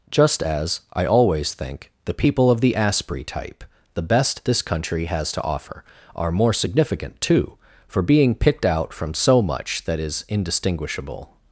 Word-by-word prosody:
Just 150 0 +4
as, 80 +2 -2
I - - -1
always 105 -10 +3
think, 70 +1 -11
the - - -3
people 130 -3 +3
of 120 -2 +3
the 125 -3 +3
Asprey 105 -1 -1
type, - - -10 0.3
the - - -4
best 120 +11 +1
this 125 -2 +2
country 85 0 -4
has 80 -3 -3
to - - -5
offer, - - -7 0.3
are 85 -1 -3
more 110 +5 +3
significant, - - -1
too, - - +1 0.3
for 95 - -1
being 140 +3 +5
picked 145 +2 +1
out 80 -3 -1
from 80 -1 -7
so 125 +4 +5
much 70 - -4
that 80 -1 -3
is 80 -1 -4
indistinguishable. 90 -5 -4
95 Hz, 165 wpm, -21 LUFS, 80-120 Hz, 0.3 s, being